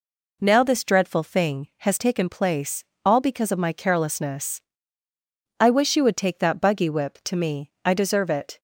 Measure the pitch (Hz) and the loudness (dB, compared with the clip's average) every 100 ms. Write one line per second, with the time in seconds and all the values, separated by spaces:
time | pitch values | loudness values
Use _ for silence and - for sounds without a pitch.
0 | _ _ _ _ 196 220 262 240 - 190 | _ _ _ _ 4 4 4 0 2 2
1 | 185 165 156 185 165 139 147 _ - 190 | 2 -2 -2 -2 -2 -4 -10 _ -4 0
2 | 240 247 180 - 190 151 143 - _ _ | -2 0 -4 -2 -2 -2 -6 -10 _ _
3 | 190 240 269 240 220 185 165 - 196 175 | 2 2 2 -2 -4 0 -2 -2 0 0
4 | 156 - 147 139 - - _ _ _ _ | 0 -4 -6 -6 -8 -10 _ _ _ _
5 | _ _ _ _ _ _ 233 247 285 311 | _ _ _ _ _ _ 4 4 2 2
6 | 262 190 190 - 170 - 196 208 165 151 | 2 0 -4 0 -2 2 0 0 -2 -2
7 | 139 _ - 180 165 147 143 _ 185 185 | -4 _ -8 -4 -4 -4 -10 _ -2 0
8 | 196 202 180 143 - - | 0 0 0 -4 -6 -18